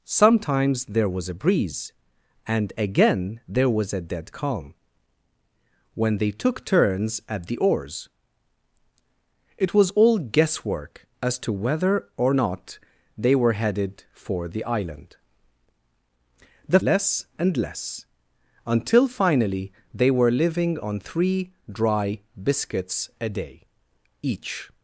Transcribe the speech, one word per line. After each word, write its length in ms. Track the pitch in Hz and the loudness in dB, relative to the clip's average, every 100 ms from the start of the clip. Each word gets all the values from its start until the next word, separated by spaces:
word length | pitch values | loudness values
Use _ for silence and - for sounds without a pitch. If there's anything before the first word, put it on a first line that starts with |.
Sometimes 800 | - - 214 233 - 135 139 131 | -4 4 6 6 2 0 0 -2
there 240 | - 107 104 | -2 0 0
was 200 | 92 87 | -2 -6
a 60 | |
breeze, 580 | 90 156 196 92 73 - _ _ _ _ _ - | -2 0 0 -2 -6 -12 _ _ _ _ _ -4
and 260 | 110 104 - | -2 -2 -2
again 640 | 107 107 220 110 90 113 - | -2 2 2 2 -4 -8 -4
there 220 | 107 131 | 0 2
was 240 | 107 101 | 0 -2
a 80 | 98 | -4
dead 300 | 82 85 80 | -4 -8 -8
calm, 420 | - 143 110 71 - _ _ _ _ _ _ _ _ _ _ _ | -6 -4 -4 -8 -20 _ _ _ _ _ _ _ _ _ _ _
when 240 | - 110 104 | -2 0 2
they 140 | 104 | 0
took 340 | - 254 254 | 0 -2 -2
turns 560 | - 185 110 95 110 - - | 0 2 2 2 -2 -6 -8
at 180 | 104 85 | -8 -6
the 100 | 117 | -2
oars. 520 | 196 123 69 - - _ _ _ _ _ _ _ _ _ _ _ _ _ _ _ | 0 0 -4 -12 -14 _ _ _ _ _ _ _ _ _ _ _ _ _ _ _
It 160 | 190 | 2
was 180 | 208 190 | 4 4
all 260 | 208 226 226 | 6 4 4
guesswork 880 | 120 147 160 - 110 85 73 - _ _ | 2 2 2 0 -2 -4 -6 -18 _ _
as 160 | 123 - | -4 -4
to 140 | - | -4
whether 540 | 98 113 156 185 202 - - | -2 -2 0 0 0 -4 -2
or 160 | 123 | 2
not 460 | 135 107 90 - - _ _ _ - | 2 0 -2 -12 -20 _ _ _ -2
they 180 | 120 | 2
were 180 | 135 120 | 4 4
headed 520 | 107 113 98 98 - _ | 2 -2 0 -4 -6 _
for 360 | - - 92 85 | -18 -6 -4 -4
the 160 | 104 | -6
island. 540 | 117 117 90 76 85 - _ _ _ _ _ _ _ _ _ _ _ _ _ _ - | -4 -4 -4 -8 -16 -20 _ _ _ _ _ _ _ _ _ _ _ _ _ _ 2
The 120 | 180 | 2
less 460 | 110 185 - - - - | 4 0 0 -4 -8 -4
and 200 | 180 151 | -2 0
less, 480 | 82 - - - _ _ _ _ _ _ | -4 -6 -12 -12 _ _ _ _ _ _
until 420 | - 117 - 233 262 | -2 -2 4 4 4
finally 640 | - 185 139 104 98 98 _ _ | 2 2 4 2 -2 -6 _ _
they 180 | 101 127 | 0 2
were 200 | 127 120 | 4 2
living 480 | 123 170 170 170 160 | 4 0 0 -2 -2
on 200 | 107 104 | -4 -6
three 520 | - 165 185 185 180 _ - | -4 -2 0 0 -4 _ -16
dry 520 | 104 110 107 101 104 _ - | -2 0 2 0 -4 _ -4
biscuits 680 | 98 139 - 98 92 - - _ | -2 -2 -2 -4 -4 -6 -8 _
a 100 | 113 | -6
day 340 | 98 76 71 _ _ _ _ _ _ | -4 -8 -12 _ _ _ _ _ _
each. 480 | 139 107 - - - _ | -6 -4 -8 -12 -14 _